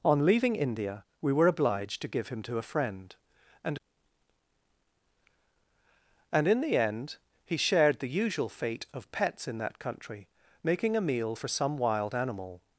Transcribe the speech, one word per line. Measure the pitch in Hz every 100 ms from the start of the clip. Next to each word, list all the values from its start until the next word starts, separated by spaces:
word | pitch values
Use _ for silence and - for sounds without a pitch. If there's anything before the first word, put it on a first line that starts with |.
On | 165 147
leaving | 151 233 247
India | 208 139 113 98 101 _ _
we | 139
were | 139 170
obliged | 170 131 101 101 -
to | 110
give | 127 104
him | 113
to | 107 117
a |
friend, | 110 156 123 95 92 - _ _ _ _
and | - 147 _ _ _ _ _ _ _ _ _ _ _ _ _ _ _ _ _ _ _ _ _ _ _ _ _
and | 156 151
in | 233
the | 311
end | 156 110 107 143 - _ _
he | _ 160
shared | - 180 151 135
the | 127
usual | 156 226 - 117
fate | - 120 120 -
of | 135 -
pets | - 196 - -
in | 113
that | 107 -
country, | 131 - - 104 95 _ _ _
making | 160 175 220 220
a |
meal | 175 123 113
for | 113 131
some | - 143 147
wild | 120 107 104
animal. | 123 127 101 92 90 _